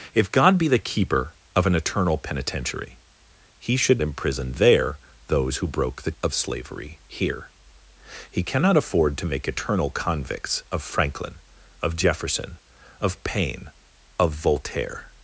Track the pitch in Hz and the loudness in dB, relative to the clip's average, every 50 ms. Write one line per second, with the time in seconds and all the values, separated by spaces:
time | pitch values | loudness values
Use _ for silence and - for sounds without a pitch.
0 | - - - 113 104 - - 131 139 180 196 180 165 151 131 113 - - - 110 | -20 0 2 2 2 4 4 4 6 6 6 4 4 4 4 2 2 -2 0 0
1 | 92 - 67 65 64 73 - _ _ _ _ 98 87 95 90 80 - - - 104 | 0 2 2 0 0 -2 -10 _ _ _ _ 2 2 4 2 2 0 0 -2 0
2 | 92 87 78 73 - - - 69 71 - - 69 62 - - 50 50 - - - | 0 0 0 -2 -4 -6 -6 -4 -4 -4 -6 -4 -6 -6 -6 -6 -10 -12 -14 -20
3 | _ _ _ _ _ _ - _ - _ _ _ - - 123 127 - - 127 - | _ _ _ _ _ _ -20 _ -20 _ _ _ -4 -2 0 0 4 4 4 4
4 | 76 76 71 - - 73 67 65 65 64 62 62 101 120 113 71 64 67 - - | 4 -2 -2 -2 -2 -2 -2 -2 -4 -6 2 6 8 8 8 6 4 0 -4 -8
5 | - - - - - - 78 71 67 65 65 - - 78 69 73 69 65 67 - | -14 -20 -20 -20 -4 0 0 2 2 0 -2 -2 -4 -2 0 -2 -2 -2 -4 -6
6 | - - - - - - - - - - 62 62 62 - 50 50 60 73 82 - | -6 -6 -6 -4 -4 -4 -2 -2 -4 -4 -6 -8 -8 -10 -12 -12 -12 -12 -16 -18
7 | - - - - 101 78 - - - - _ _ - - - - - - - - | -20 -18 -6 -4 -4 -2 -4 -6 -12 -18 _ _ -20 -20 -20 -20 -20 -20 -20 -20
8 | - - - - - - - 90 87 - - 131 156 190 190 156 - - - 87 | -20 -18 -18 -18 -18 -6 -4 -4 -2 0 0 2 4 4 4 4 2 2 2 2
9 | 78 73 73 - - 71 71 69 - - - - - - 107 92 73 71 - - | 2 2 2 -2 -4 -4 -4 -2 -4 -4 -6 -4 -4 -2 0 0 0 -2 -4 -4
10 | - 90 82 76 67 - 52 - - - - - - _ - 85 - - - - | -2 -2 -2 -2 -4 -6 -8 -8 -6 -6 -6 -6 -6 _ -6 -6 -6 -4 -2 0
11 | 78 71 67 - - - - - - _ - - - - - - - 82 82 82 | 0 0 -2 -6 -10 -10 -10 -18 -20 _ -20 -20 -20 -20 -10 -4 -4 -4 -2 2
12 | - 87 78 - - 76 - - - - 80 - _ _ _ - - - - - | 2 2 2 0 -4 -4 -4 -4 -6 -8 -12 -18 _ _ _ -20 -20 -20 -8 -4
13 | 107 95 - - _ - - 107 87 67 - - - - - - _ _ _ _ | -4 -4 -4 -4 _ -4 -2 -2 -2 -2 -4 -10 -16 -18 -20 -20 _ _ _ _
14 | _ _ _ - 90 82 76 76 - 82 73 69 - - - 73 57 50 - - | _ _ _ 0 0 0 0 0 2 2 2 2 0 -6 -6 -6 -6 -6 -8 -12
15 | - - - - | -14 -18 -20 -20